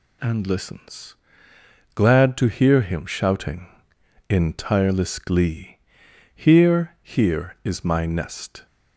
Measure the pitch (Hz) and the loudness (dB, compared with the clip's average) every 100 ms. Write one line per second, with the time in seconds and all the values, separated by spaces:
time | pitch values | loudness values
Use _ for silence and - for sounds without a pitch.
0 | _ _ 120 113 92 92 - - - - | _ _ -4 -4 -2 -4 -6 -18 -20 -20
1 | - _ _ _ _ _ _ _ _ - | -20 _ _ _ _ _ _ _ _ 0
2 | 107 131 131 127 120 - 131 139 92 85 | 4 6 4 2 -2 2 4 4 2 -6
3 | 95 - 98 95 - 85 90 _ _ _ | -8 -4 -2 -2 -6 -12 -16 _ _ _
4 | _ _ _ 95 82 - - 101 95 95 | _ _ _ 0 0 -4 -2 0 0 0
5 | 92 - - 90 87 80 - _ _ _ | -4 -6 -2 0 0 -4 -16 _ _ _
6 | _ _ _ _ - 165 175 170 165 _ | _ _ _ _ 4 6 6 2 -4 _
7 | _ - 101 78 85 - 110 87 87 82 | _ -2 0 -2 -8 -10 -8 -6 -2 -2
8 | 82 82 - - - - _ _ _ | -2 -4 -6 -14 -18 -20 _ _ _